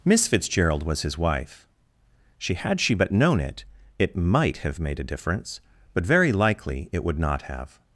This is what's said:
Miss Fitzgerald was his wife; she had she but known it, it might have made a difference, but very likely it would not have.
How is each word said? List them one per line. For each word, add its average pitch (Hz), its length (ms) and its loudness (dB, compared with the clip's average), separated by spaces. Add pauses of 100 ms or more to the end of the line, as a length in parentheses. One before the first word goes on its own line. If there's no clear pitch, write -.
Miss 220 240 4
Fitzgerald 82 560 2
was 78 200 -2
his 76 140 -4
wife; 80 500 -4 (720)
she - 180 -4
had 196 260 -4
she - 120 0
but 92 180 2
known 127 280 4
it, 67 260 -8 (340)
it 92 160 0
might 95 420 2
have - 220 -6
made 73 200 -4
a 71 40 -6
difference, 73 580 -6 (320)
but 87 120 -2
very 165 260 2
likely 95 600 0
it - 120 -4
would 78 160 -2
not 73 240 0
have. 65 380 -12 (140)